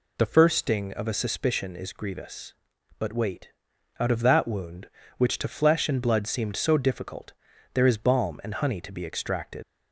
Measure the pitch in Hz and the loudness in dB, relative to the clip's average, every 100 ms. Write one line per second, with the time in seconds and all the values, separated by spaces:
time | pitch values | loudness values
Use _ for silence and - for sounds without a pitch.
0 | _ - 110 - 160 - - 107 98 - | _ -2 4 6 6 4 -2 -2 -2 -4
1 | 110 104 113 - 131 - 95 87 87 - | -4 -4 -4 -2 -2 -2 -6 -8 -10 -6
2 | 104 85 73 - - _ _ _ _ _ | -6 -6 -10 -14 -16 _ _ _ _ _
3 | 107 113 110 90 - _ _ _ _ _ | -4 0 -2 -4 -16 _ _ _ _ _
4 | 120 117 117 151 - 104 85 87 - - | 0 4 4 4 2 -4 -6 -12 -16 -20
5 | - _ 123 - 113 - 151 156 - 131 | -20 _ 0 2 -6 2 2 2 0 0
6 | 120 110 104 - 107 101 - 156 131 - | 2 0 0 -4 -4 -2 0 2 2 -2
7 | - - - _ _ _ _ - 127 107 | -10 -10 -14 _ _ _ _ 2 4 4
8 | 123 131 95 117 107 - 139 98 - 98 | 2 2 0 -4 -8 -4 -2 -2 -8 -8
9 | 82 - - 92 - 76 - _ _ | -8 -8 -4 -6 -6 -12 -14 _ _